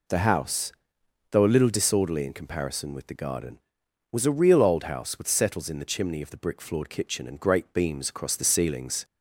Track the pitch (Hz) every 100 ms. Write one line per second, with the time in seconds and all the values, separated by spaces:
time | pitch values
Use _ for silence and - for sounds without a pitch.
0 | _ 90 107 87 - - - _ _ _
1 | _ _ _ 107 104 127 123 104 - 104
2 | 90 80 69 - 76 82 69 - 73 69
3 | - 65 71 64 60 60 _ _ _ _
4 | _ 120 131 143 180 175 101 82 80 67
5 | - - - - 107 90 78 73 71 -
6 | 92 78 71 - 87 - - 80 73 -
7 | - - 62 69 98 92 - 90 85 71
8 | 67 - 67 - - - 85 65 65 -
9 | - _